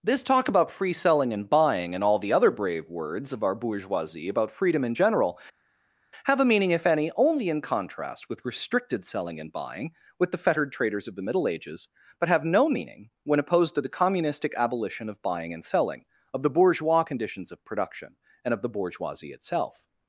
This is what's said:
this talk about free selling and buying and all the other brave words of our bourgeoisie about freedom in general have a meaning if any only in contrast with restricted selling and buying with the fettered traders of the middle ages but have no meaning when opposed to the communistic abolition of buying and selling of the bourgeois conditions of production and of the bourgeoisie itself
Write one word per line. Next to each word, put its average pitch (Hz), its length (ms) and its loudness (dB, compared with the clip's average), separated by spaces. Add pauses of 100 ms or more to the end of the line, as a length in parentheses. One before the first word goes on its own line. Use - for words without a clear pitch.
this 247 200 0
talk 262 240 2
about 185 240 4
free 185 220 -2
selling 147 380 2
and 104 160 -4
buying 110 460 4
and 95 100 -2
all 104 140 6
the 101 160 0
other 202 160 6
brave 92 400 -2
words 85 420 -6
of 113 120 -4
our 98 100 2
bourgeoisie 95 760 -4
about 110 200 0
freedom 160 340 0
in 117 120 -2
general 160 440 2 (880)
have 269 120 2
a 269 60 4
meaning 208 260 4
if 165 160 2
any 156 300 2
only 277 320 2
in 156 120 -2
contrast 92 680 -6
with - 180 -8
restricted 123 580 -2
selling 87 360 -6
and 78 120 -12
buying 78 400 -8 (280)
with 180 100 0
the 175 80 -6
fettered 151 340 0
traders 104 360 -4
of 92 80 -12
the 95 60 -8
middle 127 260 -2
ages 80 400 -6 (320)
but 165 80 0
have 160 160 4
no 196 240 4
meaning 101 420 -6 (140)
when 147 160 2
opposed 170 340 2
to 143 80 0
the 131 60 -8
communistic 165 680 0
abolition 117 540 -2
of 101 100 -14
buying 85 320 -4
and 82 120 -10
selling 110 400 -2 (280)
of 135 120 -6
the 147 60 2
bourgeois 165 520 4
conditions 110 520 -6
of - 120 -18
production - 540 -8 (260)
and 120 80 0
of 107 80 -2
the 120 100 -4
bourgeoisie 85 640 -6
itself 92 540 -6 (240)